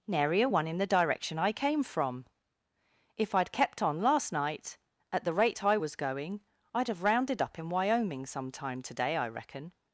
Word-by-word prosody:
"Nary 165 +1 +3
a 250 - +5
one 160 -11 +2
in 165 +2 -4
the 195 - +1
direction 175 -3 +2
I 195 +5 +3
came 285 +6 +1
from. 130 - -3 0.9
If 220 -1 -2
I'd 185 -2 +3
kept 275 +5 +1
on 155 +5 +1
last 275 0 +3
night, 150 -1 -3 0.3
at - - -1
the 170 -2 -1
rate 215 +1 +2
I 205 +1 +5
was 155 -7 -2
going, 145 +9 -5 0.3
I'd 245 +1 0
have 195 -5 -4
rounded 245 +5 +3
up - - -5
in 165 0 -7
Wyoming 185 - +1
some 130 -1 -7
time 130 -1 -7
to - - -10
day 155 +6 0
I 120 - -1
reckon. 140 +8 -12
175 Hz, 200 wpm, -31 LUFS, 145-215 Hz, 0.9 s, a